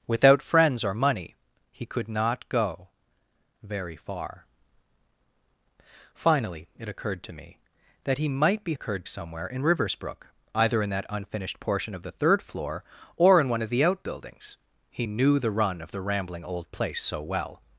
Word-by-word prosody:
Without 135 +4 +8
friends 160 -8 +4
or 100 -2 0
money 125 - 0 0.3
he - - -9
could 110 - -5
not 110 +3 -1
go 95 -6 -1 0.7
very 100 -5 -6
far. 75 - -9 1.7
Finally 85 -2 +1
it - - -9
occurred - - -6
to - - -10
me - - -17 0.4
that 135 - 0
he 155 +1 -1
might 155 +10 +2
be 165 - -2
occurred 105 - -5
somewhere 85 +2 0
in 130 +5 -6
Riversbrook 155 - 0 0.3
either 115 -1 +3
in 100 - -2
that 100 +2 -3
unfinished 105 -2 -6
portion - - -2
of - - -10
the - - -8
third - - +3
floor, - - -7 0.3
or 180 +1 +8
in 135 -6 +2
one 115 -1 0
of 110 - -3
the 125 +6 +3
outbuildings. 185 +2 -3 0.3
He 120 - -4
knew 125 +6 +3
the 120 -5 0
run 100 -5 0
of 80 - -12
the 100 - -6
rambling 95 -3 -4
old 90 -2 -7
place - - -1
so - - 0
well. 75 - -5
110 Hz, 165 wpm, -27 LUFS, 95-135 Hz, 1.7 s, Without